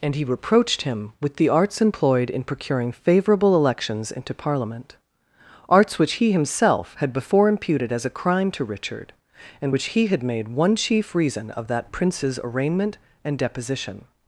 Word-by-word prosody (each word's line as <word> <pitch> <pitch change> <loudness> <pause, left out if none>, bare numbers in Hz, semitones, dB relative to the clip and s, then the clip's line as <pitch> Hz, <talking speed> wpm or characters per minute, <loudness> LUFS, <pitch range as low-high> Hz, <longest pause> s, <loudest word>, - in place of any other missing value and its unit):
And 145 -1 -2
he 150 - -2
reproached 220 - +2
him 110 -6 -6
with 145 -1 -3
the 165 - +3
arts 195 +8 +2
employed 135 - +3
in 130 - -4
procuring 130 -2 -4
favorable 195 - +4
elections 115 -7 0
into 130 0 -9
parliament; 125 -6 -5 0.7
arts 195 +2 +6
which 155 -2 +3
he 230 -3 +2
himself 185 - +1
had 145 -5 -2
before 195 +10 +3
imputed 160 - 0
as 120 +1 -3
a 130 - -5
crime 190 +2 0
to 145 - -5
Richard, 105 -5 -9 0.5
and 140 -1 -2
which 135 - 0
he 225 0 +2
had 190 -9 -1
made 115 -3 -4
one 165 - +2
chief 220 -3 0
reason 120 -10 -1
of 115 -1 -9
that 120 -1 -4
prince's 145 -8 -2
arraignment 155 - -2 0.3
and 145 -1 -3
deposition. 130 0 -5
145 Hz, 170 wpm, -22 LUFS, 125-190 Hz, 0.7 s, arts